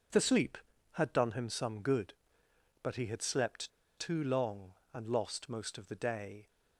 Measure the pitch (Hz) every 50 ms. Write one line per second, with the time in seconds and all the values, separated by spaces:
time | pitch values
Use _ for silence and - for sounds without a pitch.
0 | _ _ - 214 - - 262 220 127 120 - - _ _ _ _ _ _ _ -
1 | 208 208 _ 131 123 117 104 131 120 113 - - 135 117 110 104 95 135 135 120
2 | 98 - - _ _ _ _ _ _ _ _ _ _ _ _ _ - 127 - 127
3 | 123 101 113 113 - - - 139 123 110 _ - - - _ _ _ _ _ _
4 | - - 170 160 151 131 131 131 127 110 101 101 95 92 95 _ _ _ - 127
5 | 110 110 120 117 101 - - - - - 117 110 104 - - - 101 - 113 -
6 | - 120 113 107 101 98 101 104 101 _ _ _ _ _ _